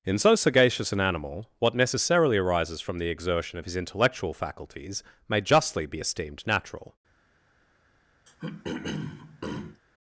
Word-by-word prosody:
In 95 +2 -1
so 215 - +7
sagacious 130 - +4
an 100 - -2
animal, 95 +2 -3
what 115 0 +2
necessarily 135 +4 +4
arises 85 -4 0
from 95 0 -7
the 85 0 -3
exertion 85 +1 -3
of - - -12
his 90 - -8
intellectual 90 -1 0
faculties 100 +1 -9 0.3
may 105 -2 +2
justly 155 - +3
be 70 - -10
esteemed 75 -1 -5
natural. - - -3
95 Hz, 120 wpm, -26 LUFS, 85-120 Hz, 0.3 s, so